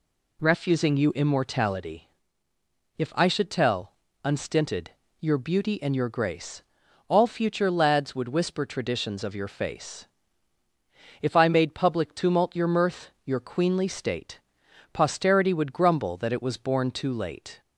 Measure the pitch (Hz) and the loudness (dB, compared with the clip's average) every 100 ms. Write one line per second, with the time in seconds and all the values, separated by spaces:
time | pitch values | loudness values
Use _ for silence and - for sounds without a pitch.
0 | _ _ _ _ 156 170 - 165 160 143 | _ _ _ _ 0 2 2 2 2 2
1 | 147 127 147 139 131 127 107 95 85 80 | 2 2 0 0 -2 0 0 -2 -8 -12
2 | _ _ _ _ _ _ _ _ _ - | _ _ _ _ _ _ _ _ _ -8
3 | 156 - 180 - 185 - 135 95 98 _ | -6 0 0 2 -2 2 2 2 -6 _
4 | _ _ 139 147 - 156 151 92 80 _ | _ _ -2 -2 0 0 0 -4 -8 _
5 | _ _ 160 147 123 185 208 202 143 131 | _ _ -2 -2 0 -2 -2 -4 -2 -2
6 | 123 120 104 80 - - _ _ _ _ | -2 -2 -4 -4 -12 -18 _ _ _ _
7 | _ 185 226 - 220 - 196 175 151 147 | _ 2 2 0 -4 0 0 2 4 4
8 | 139 127 120 147 170 - 139 - 117 123 | 0 -6 -2 -2 -2 -4 -6 -4 -4 -4
9 | 113 98 104 101 98 - 90 58 - - | -4 -6 -6 -6 -8 -6 -6 -6 -16 -18
10 | - _ _ _ _ _ _ _ _ _ | -20 _ _ _ _ _ _ _ _ _
11 | - - 151 170 165 165 156 - 180 165 | -20 -6 0 4 6 4 2 2 0 2
12 | 156 - 180 175 180 175 170 170 180 - | -4 -2 0 2 0 -2 0 2 0 -2
13 | - _ - 131 - - 180 185 190 - | -20 _ -4 -4 -4 0 0 0 -2 -4
14 | - 85 - - _ _ _ - _ - | -4 -6 -8 -20 _ _ _ -20 _ 0
15 | 151 - 190 196 190 170 147 - 175 156 | 0 2 2 4 4 0 -2 2 2 4
16 | 98 90 117 120 127 117 135 131 127 - | -2 -4 -2 -2 -4 -6 -2 0 0 -2
17 | 139 117 90 71 - - _ | -4 -4 -6 -8 -16 -20 _